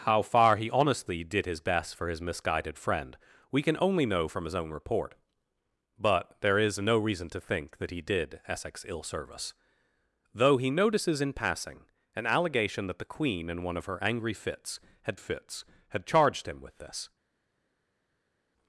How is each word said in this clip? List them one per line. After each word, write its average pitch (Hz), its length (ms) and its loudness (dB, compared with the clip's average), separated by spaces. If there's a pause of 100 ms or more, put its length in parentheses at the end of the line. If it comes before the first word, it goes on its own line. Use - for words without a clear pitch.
How 107 180 4
far 113 320 8
he 110 160 -4
honestly 120 520 2
did 90 220 0
his 82 160 -4
best 85 340 0
for 85 140 -4
his 82 140 -4
misguided 80 560 -2
friend 73 360 -2 (360)
we 135 100 2
can 156 180 0
only 180 280 2
know 87 200 2
from 85 180 -6
his 80 100 -6
own 80 160 -4
report; 78 420 -4 (840)
but 101 460 2
there 101 160 4
is 104 220 2
no 110 180 2
reason 101 320 -2
to 90 120 -8
think 80 360 -6
that - 140 -6
he 87 100 -8
did 80 460 -2
Essex - 400 -8
ill 85 160 -8
service, - 500 -10 (800)
though 131 240 6
he 131 140 0
notices 180 500 2
in 139 120 0
passing 85 520 -4 (300)
an 113 100 -6
allegation 120 600 0
that 90 100 -4
the - 80 -8
Queen 95 420 -2
in 85 140 -4
one 87 160 -4
of 82 80 -6
her 92 180 -6
angry 113 300 0
fits - 460 -8 (240)
had 101 160 -6
fits - 480 -8 (260)
had 98 160 -8
charged - 420 4
him 71 140 -10
with - 160 -18
this. - 320 -12 (1600)